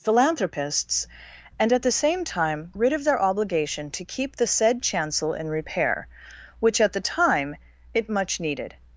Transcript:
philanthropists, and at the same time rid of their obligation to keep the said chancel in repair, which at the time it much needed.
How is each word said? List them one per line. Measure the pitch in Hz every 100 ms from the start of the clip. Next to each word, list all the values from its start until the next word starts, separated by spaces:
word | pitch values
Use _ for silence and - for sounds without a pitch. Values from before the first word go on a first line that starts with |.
philanthropists, | - 226 277 330 185 - 143 - - - - - - - - -
and | 220
at | 247
the | 254
same | - 294 359
time | 339 180 160 151 170 196
rid | 240
of | 302
their | 285 277
obligation | 190 196 208 170 147 - 147
to | -
keep | 180 - 269 -
the | 233
said | - 220 247
chancel | - 185 156 - 156
in | - 160
repair, | 156 151 - 139 - - - - - - -
which | 226 220
at | 208
the | 196
time | - - 339 165 139 147 - - -
it | 226 220
much | 202 190 -
needed. | 160 135 104 - -